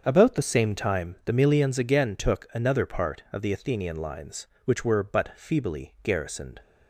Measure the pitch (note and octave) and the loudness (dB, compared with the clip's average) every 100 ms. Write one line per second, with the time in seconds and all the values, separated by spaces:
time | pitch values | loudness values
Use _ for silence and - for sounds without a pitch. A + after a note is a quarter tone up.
0 | C#3 C#3+ A#3+ - - B2+ A2 G2+ G#2+ F#2+ | 4 6 6 4 0 2 2 0 -2 -2
1 | E2+ F2 - A#2+ C#3+ D3 C#3 B2+ A#2+ C#3 | -4 -8 -2 2 4 4 2 0 2 2
2 | B2 F#2+ - G2 - A#2 A#2+ B2 G2 - | 0 -2 0 -2 -4 -2 0 0 -2 -2
3 | E2+ C#2+ _ G#2 G#2+ G2 - A#2 F2+ D#2+ | -4 -4 _ -6 -4 -4 -4 -4 -4 -6
4 | D#2 D2 D2 - - _ - B2 A#2+ G#2+ | -8 -8 -12 -14 -16 _ -2 0 2 0
5 | G2 G#2+ - - - D#3+ A2 D2 C#2 - | 0 -2 -4 -12 -4 -2 -2 -6 -10 -8
6 | - F2 C#2 - C2+ A#1+ _ _ | -2 -2 -2 -10 -12 -16 _ _